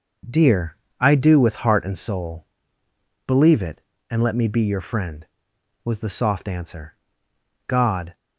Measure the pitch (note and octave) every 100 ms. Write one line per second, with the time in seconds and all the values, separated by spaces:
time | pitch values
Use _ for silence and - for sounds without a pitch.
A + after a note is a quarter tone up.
0 | _ _ - D3+ D3+ F#2+ E2 _ _ _
1 | C3 D3 D#3 D#3 A#2 - A#2+ G#2+ F2+ F#2+
2 | - F#2+ E2+ E2 _ _ _ _ _ _
3 | _ _ - C3 D#3 C#3 F2 - _ _
4 | _ A2+ A#2 A2+ A2+ A#2 G#2+ G2 - A2+
5 | F2+ D2+ - _ _ _ _ _ A#2+ A2+
6 | G#2+ - A2+ F#2+ - F2+ E2 E2 D#2 _
7 | _ _ _ _ _ _ - B2+ A#2+ F#2
8 | E2+ _ _